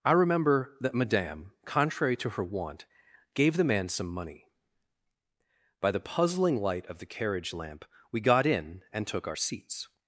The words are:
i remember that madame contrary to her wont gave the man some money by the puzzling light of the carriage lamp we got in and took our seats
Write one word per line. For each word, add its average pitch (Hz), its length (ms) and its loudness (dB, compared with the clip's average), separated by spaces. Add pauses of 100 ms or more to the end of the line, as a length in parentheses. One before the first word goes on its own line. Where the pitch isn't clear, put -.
i 139 100 6
remember 165 680 4
that 131 140 -2
madame 92 560 0 (140)
contrary 147 520 0
to - 120 -6
her 104 140 -4
wont 87 440 -6 (480)
gave 156 200 4
the 175 80 2
man 104 240 2
some 90 200 -4
money 87 400 -10 (1300)
by 98 120 2
the 95 80 -2
puzzling 175 600 0
light 92 280 -4
of 85 100 -14
the - 80 -14
carriage 98 480 -6
lamp 78 320 -10 (260)
we 117 80 -4
got 123 280 4
in 90 440 -2
and 107 140 -4
took - 220 -6
our 80 100 -6
seats - 540 -8 (180)